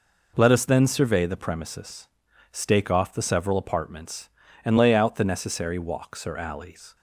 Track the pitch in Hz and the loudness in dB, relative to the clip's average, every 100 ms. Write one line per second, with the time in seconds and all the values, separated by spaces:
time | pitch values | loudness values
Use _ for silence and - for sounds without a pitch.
0 | _ _ _ - 117 123 - 131 131 - | _ _ _ 2 4 4 4 2 4 2
1 | 131 98 87 92 - 82 80 - - - | 2 2 0 -4 -8 -8 -10 -14 -16 -20
2 | - _ _ _ _ - - 104 98 90 | -20 _ _ _ _ -12 2 2 4 0
3 | 95 - - 90 92 95 - 85 76 80 | 0 -6 -2 -2 0 -4 -2 -6 -6 -14
4 | 85 - - _ _ - 120 110 120 110 | -14 -16 -16 _ _ -8 2 4 6 4
5 | 110 - 101 90 104 - 85 90 85 71 | 2 0 -2 -2 -6 -6 -6 -6 -6 -8
6 | - - 90 80 80 73 85 - - _ | -10 -12 -10 -8 -10 -10 -14 -20 -20 _